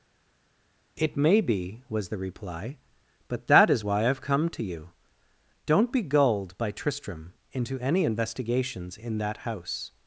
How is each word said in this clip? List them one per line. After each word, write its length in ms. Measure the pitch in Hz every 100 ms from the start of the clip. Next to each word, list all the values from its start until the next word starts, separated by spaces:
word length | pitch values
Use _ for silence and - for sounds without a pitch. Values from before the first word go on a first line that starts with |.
| _ _ _ _ _ _ _ _ _ -
"It 160 | -
may 280 | 131 147 214
be," 400 | 151 101 90 110 _
was 180 | 107 101
the 80 | 98
reply, 600 | 95 - 95 82 107 151 _ _ _ _ _
"but 200 | 120 -
that 220 | 147 196
is 140 | 123
why 260 | 104 101 117
I've 140 | 135
come 260 | - 143 165
to 140 | -
you. 280 | 101 82 80 _ _ _ _ _ _ _
Don't 260 | - 160 240
be 120 | 254
gulled 520 | 170 143 135 104 95 -
by 100 | 110
Tristram 640 | - 151 - - 80 85 _ _
into 280 | 127 113 131
any 260 | 123 180
investigations 920 | 147 110 113 - 113 123 127 98 90
in 220 | - 117 107
that 220 | 104 107
house. 520 | 120 104 - - - _